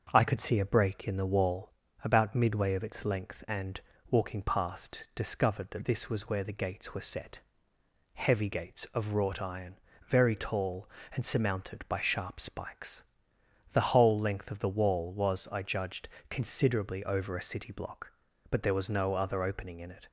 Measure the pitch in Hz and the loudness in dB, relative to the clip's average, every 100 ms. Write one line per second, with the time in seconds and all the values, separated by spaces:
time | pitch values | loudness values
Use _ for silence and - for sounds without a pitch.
0 | - 117 113 127 - 110 98 117 98 - | 6 4 6 2 2 2 4 4 4 0
1 | - 95 95 98 92 90 - _ _ _ | -4 -2 2 4 4 0 -8 _ _ _
2 | 117 117 107 120 117 107 98 95 110 - | 2 4 4 2 2 2 0 0 -4 -4
3 | 104 98 92 - - 104 95 92 - - | -2 -2 -4 -14 -6 -4 -4 -8 -14 -20
4 | - 120 107 104 - 104 87 90 - - | 2 2 2 -4 0 0 0 -4 -12 -12
5 | - - 107 - 117 104 95 - - 113 | -12 -4 -4 2 0 0 -8 -6 -2 -2
6 | - 110 - 104 98 98 95 92 - 98 | -2 -4 -2 -4 -4 -4 -6 -6 -8 -4
7 | - - - - _ _ _ _ _ _ | -2 -2 -6 -18 _ _ _ _ _ _
8 | _ - - 113 104 - 85 - - 120 | _ -2 2 2 2 -4 -8 -12 -6 -4
9 | 104 104 98 95 95 92 90 92 _ - | 0 2 2 0 -6 -6 -10 -16 _ -20
10 | - 127 123 107 - 107 95 90 - - | 2 4 4 2 -2 0 0 -4 -12 -20
11 | - - - 117 107 95 - - - 92 | -8 -4 0 2 2 -2 -6 -14 -6 -2
12 | - - 92 - - - - - - - | 0 -2 -4 -6 -6 -6 -10 -10 -8 -8
13 | - _ _ _ _ _ - 131 - 127 | -10 _ _ _ _ _ -2 0 4 8
14 | 117 107 107 101 - 104 101 101 104 90 | 8 6 0 -2 -6 -4 -2 2 2 2
15 | 85 101 101 95 - 101 98 98 92 - | -2 0 0 0 -4 -6 -4 -4 -4 -8
16 | - - - - 120 - 135 117 98 95 | -14 -20 -8 -2 2 4 4 2 -2 -4
17 | 98 98 95 90 - 101 - 101 92 - | -2 -2 -2 -4 -4 -6 -8 -8 -10 -10
18 | - _ _ _ - - 107 95 95 101 | -18 _ _ _ -4 0 2 0 0 0
19 | 95 95 95 95 92 98 98 85 87 85 | 2 0 0 0 -2 -4 -10 -12 -12 -14
20 | - | -20